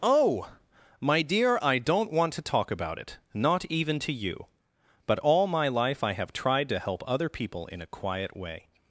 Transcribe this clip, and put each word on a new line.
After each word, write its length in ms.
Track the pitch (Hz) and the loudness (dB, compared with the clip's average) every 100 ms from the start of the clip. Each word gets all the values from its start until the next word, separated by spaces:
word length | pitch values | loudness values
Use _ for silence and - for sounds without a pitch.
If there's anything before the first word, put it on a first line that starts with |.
Oh! 460 | 214 285 247 110 - - _ _ _ _ | 4 4 4 2 -6 -16 _ _ _ _
my 220 | 135 156 | 0 2
dear, 380 | 147 202 247 240 | 2 2 4 2
I 160 | 143 131 | 2 2
don't 340 | 120 185 - | 2 2 2
want 220 | 156 165 | 2 0
to 80 | - | -2
talk 300 | - 127 98 | 0 0 0
about 260 | 92 82 82 | -4 -4 -6
it, 200 | - - _ | -12 -18 _
not 320 | 104 139 180 | 0 2 2
even 340 | - 160 156 151 | -2 -2 -2 -2
to 120 | 147 | -4
you; 360 | 127 95 - - _ _ _ _ _ | -4 -4 -6 -12 _ _ _ _ _
but 140 | - - | -2 2
all 280 | 147 165 196 | 4 4 4
my 200 | 165 143 | 2 2
life 360 | 120 123 139 | 2 0 0
I 100 | 110 | -2
have 200 | 98 90 | -2 -4
tried 360 | - 131 135 143 | -2 2 2 2
to 100 | 95 | -2
help 240 | - 92 | -2 -6
other 240 | - 131 160 | -2 -2 -2
people 380 | - 107 92 85 | -4 -6 -6 -10
in 140 | 87 | -10
a 60 | 82 | -12
quiet 480 | - 98 92 95 | -8 -4 -4 -4
way. 320 | - 87 80 _ _ _ | -6 -10 -10 _ _ _